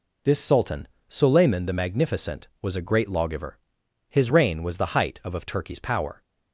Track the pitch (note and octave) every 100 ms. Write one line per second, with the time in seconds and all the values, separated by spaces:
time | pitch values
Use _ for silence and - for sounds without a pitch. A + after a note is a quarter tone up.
0 | _ _ - C#3+ - C3+ - D2 - _
1 | _ - C#3+ D3+ F3 F2+ F2+ F2+ F2+ G#2
2 | B2+ - - C#2 - _ G2+ F#2 F2 A2
3 | G#2 F2+ E2 D2+ D2 - _ _ _ _
4 | _ C#3 A#2+ D#3+ A#2+ D#2+ E2+ F2 F#2 C#3+
5 | E2+ - - F2 - F#2+ - E2 - A2+
6 | D2 - _ _ _